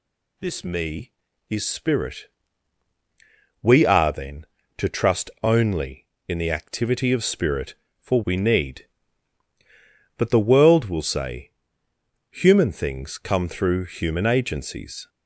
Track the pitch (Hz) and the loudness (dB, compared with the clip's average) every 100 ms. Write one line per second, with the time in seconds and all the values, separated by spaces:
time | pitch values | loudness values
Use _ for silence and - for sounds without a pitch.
0 | _ _ _ _ 185 - 90 87 82 78 | _ _ _ _ -8 -8 -6 -4 -4 -6
1 | - _ _ _ _ 107 - - - 139 | -12 _ _ _ _ -4 -4 -4 -2 -2
2 | 65 - - _ _ _ _ _ _ _ | -2 -10 -20 _ _ _ _ _ _ _
3 | _ _ _ _ _ _ 104 131 90 95 | _ _ _ _ _ _ 4 6 6 4
4 | 78 73 69 71 - _ _ - 98 - | 2 -2 -10 -12 -18 _ _ -6 -6 0
5 | 98 90 - - 110 117 110 90 67 - | 0 0 -6 -4 0 2 2 -2 -6 -10
6 | _ _ - 85 82 78 _ - 117 123 | _ _ -6 -4 -2 -4 _ -6 -2 0
7 | 127 123 - - 82 69 67 - _ _ | 0 -2 -4 -2 -2 -2 -6 -14 _ _
8 | - 123 101 92 107 107 69 65 - _ | -2 0 0 0 2 2 0 -10 -20 _
9 | _ _ _ _ _ _ _ - _ _ | _ _ _ _ _ _ _ -20 _ _
10 | _ - 117 120 104 131 156 170 107 82 | _ -6 2 2 6 6 8 6 2 -4
11 | - 76 65 62 - _ _ _ _ _ | -4 -6 -6 -10 -14 _ _ _ _ _
12 | _ _ _ - 180 196 135 - 73 65 | _ _ _ 2 4 6 4 -2 -6 -6
13 | 69 - - 95 87 - 92 90 90 - | -10 -14 -4 -2 -2 -2 0 0 -4 -4
14 | 82 82 107 127 123 73 - 60 52 - | -2 0 0 0 -2 -6 -8 -12 -14 -16
15 | - _ | -20 _